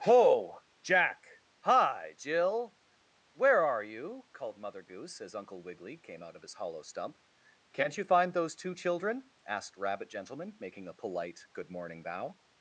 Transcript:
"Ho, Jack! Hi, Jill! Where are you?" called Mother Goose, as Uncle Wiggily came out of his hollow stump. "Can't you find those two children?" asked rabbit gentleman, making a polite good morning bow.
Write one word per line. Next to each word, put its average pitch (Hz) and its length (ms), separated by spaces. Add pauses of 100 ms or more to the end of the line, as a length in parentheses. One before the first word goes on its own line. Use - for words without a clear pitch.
"Ho, 170 580 (180)
Jack! 175 460 (320)
Hi, 131 560
Jill! 190 640 (560)
Where 220 320
are 120 180
you?" 135 480
called 110 260
Mother 101 240
Goose, 101 380
as 98 160
Uncle 101 260
Wiggily 90 360
came 85 260
out 82 140
of 87 40
his - 120
hollow 82 300
stump. - 340 (560)
"Can't 151 240
you 202 80
find 180 260
those 170 240
two 185 200
children?" 185 580 (160)
asked 101 280
rabbit 98 320
gentleman, 131 520
making 95 260
a 82 80
polite 87 460 (120)
good 87 160
morning 85 360
bow. 95 360 (220)